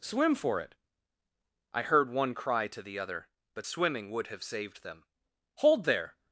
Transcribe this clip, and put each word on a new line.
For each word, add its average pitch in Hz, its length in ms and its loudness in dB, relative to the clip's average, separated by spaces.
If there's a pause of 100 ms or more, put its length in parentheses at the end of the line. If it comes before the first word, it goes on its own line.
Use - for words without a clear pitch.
"Swim 285 340 2
for 113 240 0
it!" - 160 -10 (960)
I 120 100 -2
heard 143 260 6
one 127 240 0
cry 113 340 0
to 107 140 -10
the 98 160 -8
other: 92 320 -6 (240)
but 110 140 -10
swimming 131 460 -2
would 113 180 -4
have 104 160 -12
saved 107 400 -10
them. 80 220 -14 (500)
"Hold 285 300 4
there!" 95 320 0 (140)